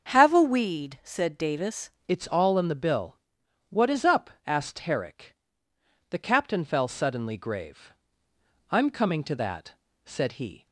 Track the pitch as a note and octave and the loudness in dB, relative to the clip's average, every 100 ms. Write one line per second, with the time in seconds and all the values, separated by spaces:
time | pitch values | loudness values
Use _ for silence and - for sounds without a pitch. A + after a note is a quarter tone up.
0 | - B3+ D4 E4+ D4+ B3+ G#3+ D#3+ C#3+ C#3 | 4 6 8 8 6 2 0 -4 -8 -14
1 | - - E3+ D3+ D#3 D3 G3 - - _ | -12 -4 -4 -2 -4 -2 -4 -6 -16 _
2 | - F3 - E3+ F#3+ F#3+ F3 C#3+ E3 C3 | -4 -4 0 2 2 2 0 -2 0 -2
3 | F2+ _ _ _ _ _ _ F#3+ A#3+ C#4+ | -4 _ _ _ _ _ _ 0 2 4
4 | F4 D#4+ - - - D3 C#3+ - E3+ C3+ | 2 2 -2 -16 -4 -4 -4 -10 -4 -4
5 | E2+ - - _ _ _ _ _ _ _ | -4 -16 -20 _ _ _ _ _ _ _
6 | _ F3 - B3+ - G3 D#3 C#3+ B2+ - | _ -8 0 0 0 -4 -2 -2 -2 -2
7 | C#3+ B2 A2+ A2 A#2 G2+ D#2 - - _ | -4 -2 -6 -6 -6 -8 -8 -16 -20 _
8 | _ _ _ _ _ _ _ G3+ C#4+ - | _ _ _ _ _ _ _ 0 0 0
9 | G#3 D#3 C#3+ C3+ G#2+ E2+ - _ _ _ | 0 0 -4 -4 -4 -6 -12 _ _ _
10 | - - C3 - A#2 D2+ _ | -14 -4 -4 -4 -10 -10 _